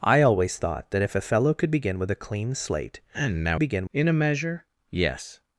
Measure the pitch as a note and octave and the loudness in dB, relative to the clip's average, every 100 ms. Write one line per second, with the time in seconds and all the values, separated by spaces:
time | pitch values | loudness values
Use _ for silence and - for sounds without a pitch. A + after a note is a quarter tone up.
0 | G#2 C#3 C#3 G2 F#2 - E2+ D2 - G2 | 6 6 6 4 0 0 -4 -4 -4 0
1 | G2+ G2 - A2 C#3 D#3 E3 D#3 A#2+ F#2 | 0 -2 0 2 2 0 0 0 -2 -2
2 | F#2 G2 - G#2 A2 C3 - D#2+ A#1+ - | -4 -4 -6 -6 -4 -6 -4 -4 -4 -14
3 | _ - C#3+ E2 E2 E2 D3+ G2 F#2+ C#3 | _ -4 -2 0 0 0 0 -2 -2 0
4 | E3 D#3+ D3+ C#3+ E3 E3+ _ _ _ F2 | 2 2 2 0 -4 -8 _ _ _ -2
5 | E2 B1+ - - _ | 0 -2 -14 -18 _